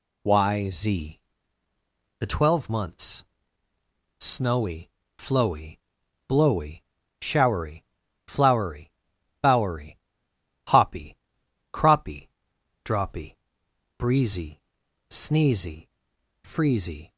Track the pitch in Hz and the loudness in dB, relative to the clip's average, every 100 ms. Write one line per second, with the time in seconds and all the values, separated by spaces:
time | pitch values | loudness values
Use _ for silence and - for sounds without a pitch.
0 | _ _ 104 101 98 104 98 87 107 95 | _ _ 2 2 4 0 -4 -2 -2 -2
1 | 78 - _ _ _ _ _ _ _ _ | -4 -14 _ _ _ _ _ _ _ _
2 | _ _ 107 - 151 165 - 110 90 - | _ _ -8 0 2 2 -2 -4 -4 -8
3 | - - _ _ _ _ _ _ _ _ | -10 -10 _ _ _ _ _ _ _ _
4 | _ _ - - 127 123 104 82 - _ | _ _ -6 -2 0 0 -2 -6 -14 _
5 | _ - - 135 110 78 78 - _ _ | _ -20 -2 0 0 -2 -12 -18 _ _
6 | _ _ - 135 151 95 76 80 _ _ | _ _ -2 2 4 2 -4 -14 _ _
7 | _ _ - 156 127 98 80 80 _ _ | _ _ -4 2 2 2 -6 -12 _ _
8 | _ _ - - 139 120 95 76 80 _ | _ _ -12 2 4 4 -2 -8 -18 _
9 | _ _ _ _ 139 123 101 80 76 - | _ _ _ _ 2 4 0 -6 -12 -20
10 | _ _ _ _ _ _ - 135 104 87 | _ _ _ _ _ _ 4 4 4 -4
11 | - - _ _ _ _ _ - 156 151 | -16 -20 _ _ _ _ _ 2 4 4
12 | - 71 - _ _ _ _ _ - 107 | 0 -14 -18 _ _ _ _ _ -4 -2
13 | 95 87 78 _ _ _ _ _ _ _ | -2 -8 -14 _ _ _ _ _ _ _
14 | 123 135 117 92 76 76 _ _ _ _ | 0 2 0 -2 -8 -16 _ _ _ _
15 | _ - - 156 147 104 95 78 - _ | _ -2 2 2 2 2 -4 -8 -20 _
16 | _ _ _ _ - - 151 117 92 76 | _ _ _ _ -10 -2 0 0 -2 -8
17 | 80 | -16